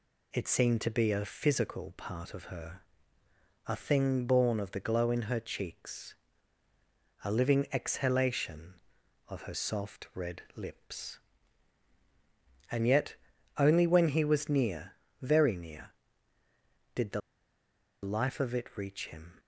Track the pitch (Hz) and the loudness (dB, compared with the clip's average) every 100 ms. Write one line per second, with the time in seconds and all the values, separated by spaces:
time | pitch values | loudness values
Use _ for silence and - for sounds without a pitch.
0 | _ _ _ - - - 123 117 117 110 | _ _ _ -6 -2 2 2 2 0 0
1 | 110 101 104 - 147 131 107 95 87 - | 2 0 -4 0 0 2 -2 -4 -10 -10
2 | - 87 85 90 - 87 82 90 _ _ | -8 -8 -8 -12 -10 -10 -10 -14 _ _
3 | _ _ _ _ _ _ - 110 - 143 | _ _ _ _ _ _ -6 -6 0 2
4 | 135 131 123 127 123 113 98 98 107 113 | 2 0 4 4 4 2 -2 -4 0 2
5 | 120 120 107 120 - - 90 - - - | 2 0 0 -2 -4 -6 -6 -6 -14 -14
6 | - - _ _ _ _ _ _ _ _ | -16 -20 _ _ _ _ _ _ _ _
7 | _ _ 104 110 127 139 - 131 - - | _ _ -2 2 4 4 2 -4 -4 -2
8 | 135 127 131 - - 78 85 92 _ _ | 0 2 2 -2 -8 -10 -16 -20 _ _
9 | _ _ - 95 - 87 - 107 101 - | _ _ -12 -10 -8 -8 -4 -4 -4 -10
10 | - - 87 87 - - 92 - _ - | -12 -6 -6 -8 -14 -10 -10 -10 _ -12
11 | - - _ _ _ _ _ _ _ _ | -12 -14 _ _ _ _ _ _ _ _
12 | _ _ _ _ _ _ - 120 117 139 | _ _ _ _ _ _ -6 0 4 4
13 | - - _ _ _ - 143 165 175 175 | 2 -14 _ _ _ 4 6 6 6 6
14 | 165 143 151 151 - 143 117 80 87 _ | 4 2 2 2 2 2 2 -2 -10 _
15 | _ _ 131 156 143 92 82 78 - _ | _ _ 2 4 4 0 -8 -12 -16 _
16 | _ _ _ _ _ _ _ _ _ - | _ _ _ _ _ _ _ _ _ -4
17 | 107 107 _ _ _ _ _ _ _ _ | -2 -4 _ _ _ _ _ _ _ _
18 | 98 107 131 - 127 120 - - 98 - | -4 -2 -2 -2 -2 -2 -6 -8 -8 -8
19 | - 78 85 - | -12 -12 -16 -18